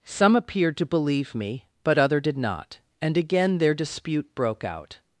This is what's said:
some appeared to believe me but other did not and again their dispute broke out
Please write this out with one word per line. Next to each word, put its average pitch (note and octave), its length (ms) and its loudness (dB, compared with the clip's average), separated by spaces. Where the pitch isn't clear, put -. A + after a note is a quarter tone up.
some G#3 320 4
appeared F3 420 0
to E3+ 80 0
believe C#3+ 500 0
me A2 300 -6
but D#3 140 4
other D3 220 4
did C#3+ 180 -2
not G#2 420 -6
and D#3 160 -2
again F#3 400 0
their D#3 160 4
dispute D3+ 600 -4
broke A2+ 280 -2
out D#2+ 360 -10